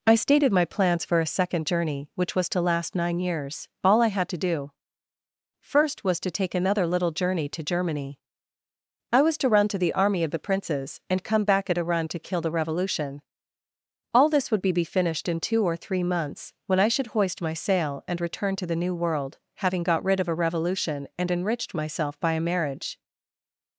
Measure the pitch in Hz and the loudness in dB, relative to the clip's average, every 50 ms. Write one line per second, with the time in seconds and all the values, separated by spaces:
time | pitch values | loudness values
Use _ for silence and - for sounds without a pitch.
0 | _ 220 226 226 - - 285 294 302 247 202 185 175 - - - 190 180 175 170 | _ 4 4 4 6 4 4 4 4 4 4 2 2 0 0 0 2 2 2 0
1 | - - 175 165 160 160 - - 180 - - 165 156 - 180 170 170 156 143 139 | 0 0 0 0 0 0 -2 -2 -2 0 -2 -4 -2 0 -2 0 0 -2 -4 -6
2 | 143 _ _ - 180 - - 185 175 - - 185 175 175 170 170 165 - - 180 | -8 _ _ -4 -4 -2 0 -2 -2 0 -2 0 0 0 0 -2 -4 -4 -2 -2
3 | 170 175 175 175 185 180 170 156 143 139 - - - _ _ _ - 190 208 233 | -2 0 -2 -2 -2 -2 -2 -4 -4 -6 -8 -12 -14 _ _ _ 2 4 4 4
4 | 233 220 190 202 180 - - 151 185 180 170 147 139 147 _ _ _ _ _ _ | 4 2 2 -2 -2 -2 -2 -4 -2 0 0 -2 -4 -8 _ _ _ _ _ _
5 | _ _ _ _ _ _ _ _ _ _ _ _ _ - - 285 311 285 - - | _ _ _ _ _ _ _ _ _ _ _ _ _ 2 2 2 2 2 -2 -2
6 | - 190 175 - - 185 - - 196 180 - 180 180 190 202 208 180 165 180 175 | 0 0 0 0 -2 -6 -2 -2 -4 -2 0 0 0 2 2 2 2 2 2 0
7 | 175 170 156 - 180 180 185 175 147 143 - - 147 - 175 175 180 175 151 147 | 0 0 0 0 -2 0 0 -2 -2 -4 -6 -8 -4 -2 -2 0 0 0 -2 -2
8 | 139 139 139 _ _ _ _ _ _ _ _ _ _ _ _ _ _ _ _ _ | -4 -6 -10 _ _ _ _ _ _ _ _ _ _ _ _ _ _ _ _ _
9 | _ _ - 262 294 320 311 - - 247 214 208 208 208 - 180 180 170 - 165 | _ _ 2 4 4 4 2 2 2 4 6 4 4 4 2 0 0 0 2 2
10 | 196 208 202 175 165 151 - 156 - - 196 196 - - 156 139 135 135 - - | 2 2 2 2 0 0 -2 -4 -2 -2 -2 -2 0 -2 -4 -4 -4 -8 -12 -16
11 | _ _ 185 185 _ - 220 214 208 196 196 196 190 - 170 175 165 170 170 170 | _ _ -2 -2 _ 0 2 2 4 4 2 2 2 0 -2 0 0 0 0 0
12 | 160 160 - 160 - - 190 170 160 160 160 165 160 160 156 156 185 196 - - | 0 -2 -6 -8 -6 -2 -4 -2 -2 0 0 0 0 0 0 -2 -2 -2 -2 -4
13 | 151 139 139 147 _ _ _ _ _ _ _ _ _ _ _ _ _ _ _ _ | -4 -6 -6 -10 _ _ _ _ _ _ _ _ _ _ _ _ _ _ _ _
14 | _ _ - 240 285 311 302 285 - - 226 196 - 190 165 175 165 - - 190 | _ _ 4 4 4 6 4 2 2 0 -2 0 0 0 0 0 -2 0 0 0
15 | 180 165 160 - - 175 165 165 - - 226 226 214 175 165 170 - - 190 185 | 0 0 -2 -2 -2 -2 -2 -2 -2 -2 0 0 2 0 -2 -4 -4 -4 -2 -2
16 | 180 175 175 175 156 143 - - - - _ _ _ - 190 185 196 233 - - | 0 0 0 -2 -2 -4 -6 -12 -16 -20 _ _ _ 0 2 2 2 2 2 -2
17 | 254 220 - 220 202 185 - - 175 156 160 - - - 190 180 160 147 139 139 | -4 -2 0 0 0 0 0 -4 -4 -4 -4 -4 0 0 2 2 2 -2 -4 -6
18 | _ - 175 170 170 170 - - 208 196 190 - 180 165 170 165 175 185 180 165 | _ -6 -4 -2 -2 -4 -4 -2 -2 -2 -2 -2 -2 -2 -2 0 0 -2 -2 -2
19 | 170 170 160 147 139 135 - _ _ _ _ - - 185 185 180 170 180 165 - | -2 0 0 -2 -2 -6 -8 _ _ _ _ -4 -2 -2 0 0 0 0 0 0
20 | - 190 196 185 180 170 165 165 170 165 170 165 165 175 190 - - 170 147 143 | 2 0 0 0 0 -2 0 0 0 0 0 0 -2 -2 -2 -2 -4 -4 -4 -6
21 | 139 - _ - 180 175 175 175 180 202 233 240 - - - 156 151 156 - - | -8 -10 _ -4 -2 -2 -2 -2 0 -2 -2 -4 -6 -6 -6 -6 -6 -4 -4 -4
22 | 156 147 - _ - 165 160 160 165 170 175 180 165 143 135 - - - - _ | -4 -4 -4 _ -2 0 0 0 0 0 0 0 -2 -2 -4 -6 -8 -12 -12 _
23 | _ _ _ _ _ _ _ _ _ _ _ _ _ _ _ | _ _ _ _ _ _ _ _ _ _ _ _ _ _ _